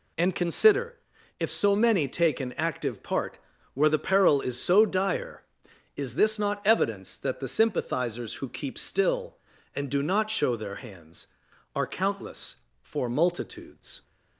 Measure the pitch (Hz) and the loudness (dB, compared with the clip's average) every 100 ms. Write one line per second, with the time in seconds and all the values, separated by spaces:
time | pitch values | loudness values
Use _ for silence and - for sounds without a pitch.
0 | _ - 180 - 175 - 214 147 95 - | _ -2 -2 0 2 6 6 4 -4 -12
1 | _ _ _ _ - - 202 202 233 202 | _ _ _ _ -2 2 2 4 2 2
2 | 139 - 170 - 127 - 160 - 139 113 | 0 2 0 2 -6 -2 -4 -2 -4 -4
3 | - 185 101 - _ _ _ - 151 151 | -4 -2 -2 -10 _ _ _ 0 2 2
4 | - 196 185 143 127 120 - 196 214 185 | 2 4 4 4 0 0 4 4 4 2
5 | 196 139 85 78 _ _ _ _ _ - | 0 -2 -6 -12 _ _ _ _ _ -6
6 | 131 120 208 - 208 202 196 214 139 101 | -4 0 2 2 0 0 2 2 2 -2
7 | 98 - 139 123 135 - 226 170 - 135 | -8 -4 -4 -2 0 2 2 0 -4 -4
8 | 123 107 113 - 123 - 139 - - - | -4 -4 -8 -6 -8 -6 -6 -2 0 2
9 | 190 123 90 _ _ _ _ - 143 139 | 0 0 -6 _ _ _ _ -8 -2 -2
10 | 147 202 208 - 135 113 104 98 120 92 | 0 0 0 0 0 -2 -6 -8 -12 -14
11 | 80 85 - _ _ _ _ 139 139 - | -12 -12 -12 _ _ _ _ -4 -4 -2
12 | 196 196 104 - - - _ _ - 147 | -2 -2 -8 -4 -6 -6 _ _ -8 -4
13 | 120 127 175 - 117 - 82 73 - - | -2 2 0 0 -8 -10 -12 -16 -14 -14
14 | _ _ _ | _ _ _